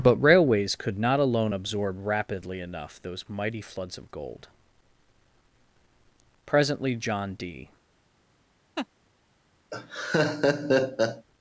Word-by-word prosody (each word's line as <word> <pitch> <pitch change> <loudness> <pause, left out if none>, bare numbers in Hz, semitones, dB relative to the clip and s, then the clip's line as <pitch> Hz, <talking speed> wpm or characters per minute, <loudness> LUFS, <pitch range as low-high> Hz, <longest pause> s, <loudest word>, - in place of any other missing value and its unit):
"But 125 -2 +7
railways 130 - +6
could 110 -4 -5
not 120 +6 +2
alone 115 -6 +2
absorb 100 0 -4
rapidly 100 -3 -3
enough 85 -4 -11
those 90 0 -10
mighty 105 +1 -5
floods 95 -4 -10
of - - -19
gold. - - -12 2.0
Presently 145 -3 +2
John 105 -4 -4
D. 85 -8 -12
105 Hz, 85 wpm, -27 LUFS, 95-120 Hz, 2.0 s, But